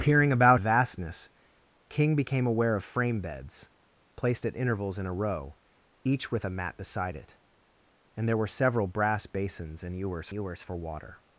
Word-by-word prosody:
Peering 145 0 +6
about 125 0 +8
vastness, 110 -7 +1 0.6
King 150 +1 +3
became 135 -3 +1
aware 115 -1 +2
of 100 - -6
frame 120 -3 -1
beds, 70 -7 -7 0.5
placed 120 -1 0
at - - -2
intervals 105 -6 -2
in 95 - -5
a 90 - -4
row, 90 -7 -4 0.5
each 135 0 +1
with 115 -3 -2
a - - -2
mat 90 -2 -6
beside 90 0 -1
it. - - -17 0.8
And 115 +1 -2
there 115 - +3
were 110 -1 0
several 120 -2 +2
brass 105 +2 +1
basins 85 -5 -4
and 90 0 -8
ewers 90 -4 -6
ewers 95 -4 -7
for 90 - -9
water. 80 -3 -11
105 Hz, 170 wpm, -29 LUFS, 90-125 Hz, 0.8 s, about